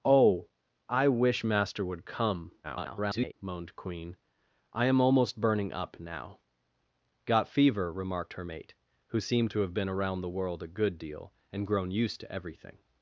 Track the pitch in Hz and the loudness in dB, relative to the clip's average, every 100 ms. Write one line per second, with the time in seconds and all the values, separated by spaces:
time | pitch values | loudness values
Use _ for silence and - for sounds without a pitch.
0 | - 135 117 90 82 _ _ _ - 123 | 6 8 8 4 -4 _ _ _ -2 2
1 | 143 120 123 120 113 104 101 - 92 87 | 2 4 2 2 2 2 2 -2 -4 -6
2 | - - 113 92 80 _ 76 64 71 98 | -10 -2 -2 -2 -6 _ -10 -8 -8 -4
3 | 101 107 123 - 98 90 87 - 92 85 | -4 -2 -4 -6 -8 -8 -10 -10 -8 -8
4 | 85 90 _ _ _ _ _ 117 123 131 | -10 -14 _ _ _ _ _ 0 2 4
5 | 127 135 123 - 110 107 101 87 85 - | 6 4 2 0 0 2 -2 -4 -8 -10
6 | 85 80 76 - _ _ _ _ _ _ | -10 -10 -10 -16 _ _ _ _ _ _
7 | _ _ - 113 101 - 143 101 87 87 | _ _ 2 2 2 4 4 4 -2 -4
8 | 95 90 85 - 87 80 - _ _ _ | -4 -4 -6 -8 -10 -10 -14 _ _ _
9 | _ 113 - 120 113 107 95 92 95 95 | _ -4 0 0 2 0 0 0 -2 -2
10 | 95 92 90 92 92 85 85 95 104 85 | -2 -2 -4 -4 -4 -4 -8 0 0 0
11 | 78 78 87 _ _ 101 98 104 92 98 | -10 -10 -14 _ _ -6 0 0 0 0
12 | 113 - - 95 87 - - - _ _ | 0 -2 -10 -8 -8 -14 -18 -20 _ _